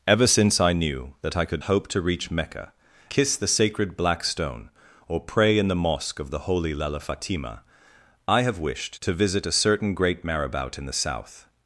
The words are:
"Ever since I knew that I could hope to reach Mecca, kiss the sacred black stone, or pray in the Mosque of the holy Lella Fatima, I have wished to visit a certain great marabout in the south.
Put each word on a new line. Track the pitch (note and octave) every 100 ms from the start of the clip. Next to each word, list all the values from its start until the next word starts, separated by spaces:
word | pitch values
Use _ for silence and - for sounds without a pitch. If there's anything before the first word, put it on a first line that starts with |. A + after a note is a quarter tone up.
| -
"Ever | G#2+
since | B2 - G#2 -
I | F2
knew | F2 D#2+ C2+ B1+ -
that | D#2+ F2
I |
could | E2 D#2+
hope | - G2 -
to | G2+
reach | F2 E2+ -
Mecca, | E2+ D#2 - G1+ _ _ _ _
kiss | - C#3 -
the | G2
sacred | - A2 A2 G2 D#2+
black | F2 E2+
stone, | - - D2+ A#1 - _ - - -
or | E2+
pray | - - G#2+ G#2+
in | G2
the |
Mosque | F2+ E2 C#2+ - -
of | C#2+
the | C#2+
holy | - F#2 D#2+
Lella | D2 D2+ D2
Fatima, | - D2 - F2+ B1 A1 _ _ _ _ _ _ -
I | A2
have | B2 F2+
wished | D2+ - - -
to | -
visit | E2+ G2+ F#2+ F2
a |
certain | - G#2+ G#2 G#2
great | F2+ F2+ F2
marabout | E2 D#2 C#2 C#2 B1+ -
in |
the | C2+
south. | - D#2 A#1+ - - _ _